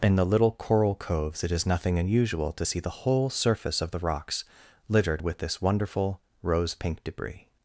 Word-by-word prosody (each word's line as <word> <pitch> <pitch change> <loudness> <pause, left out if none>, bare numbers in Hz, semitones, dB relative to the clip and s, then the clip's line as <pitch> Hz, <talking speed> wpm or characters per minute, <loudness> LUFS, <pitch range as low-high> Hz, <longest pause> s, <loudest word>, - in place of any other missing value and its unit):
In 100 -3 +6
the 95 -1 +4
little 110 +4 +5
coral 110 -2 +2
coves 80 -4 -3
it 85 - -2
is 85 +2 0
nothing 90 -1 +1
unusual 90 -4 +1
to - - -5
see 90 - 0
the 90 0 -7
whole 130 0 +3
surface 115 -8 +1
of 80 +1 -4
the 90 - -5
rocks 80 -3 -3 0.4
littered 85 -8 +2
with 85 +1 -4
this 85 +3 -4
wonderful 95 0 0 0.2
rose 85 0 +1
pink 80 -2 -6
debris. - - -9
90 Hz, 190 wpm, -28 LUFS, 85-105 Hz, 0.4 s, In